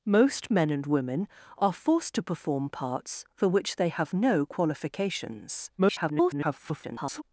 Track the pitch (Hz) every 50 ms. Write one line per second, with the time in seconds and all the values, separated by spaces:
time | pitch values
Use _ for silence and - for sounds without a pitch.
0 | _ 214 202 208 254 277 - - - - 220 185 160 151 147 143 139 147 147 143
1 | 127 127 127 156 202 - - - - - - - 196 196 170 - - 311 320 330
2 | - - - 233 196 - 175 - - 160 143 139 139 139 - - 143 127 127 135
3 | - - - - - _ _ _ 220 185 175 202 - - - - 180 170 - -
4 | 160 - - 180 226 269 220 151 143 _ - - 175 156 143 - - 147 - -
5 | 196 196 - - - 113 113 107 - - - - - - _ - 185 202 - -
6 | 175 156 151 151 349 359 - 143 143 156 135 - - - 156 - - - - -
7 | 147 139 - - - _